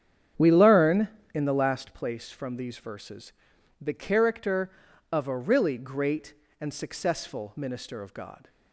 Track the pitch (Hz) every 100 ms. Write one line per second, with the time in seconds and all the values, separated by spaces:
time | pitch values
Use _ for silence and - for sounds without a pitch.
0 | _ _ _ - 165 165 214 202 156 190
1 | 214 - _ 156 143 139 135 127 - -
2 | 127 117 - - 131 123 127 117 113 104
3 | - 104 - _ _ _ _ _ 143 147
4 | - 208 226 226 202 190 185 _ _ _
5 | _ - 131 127 135 269 185 123 135 135
6 | 143 151 - _ _ _ 151 - 151 -
7 | 180 156 - 123 104 147 135 123 - 117
8 | 98 - 92 98 _ _ _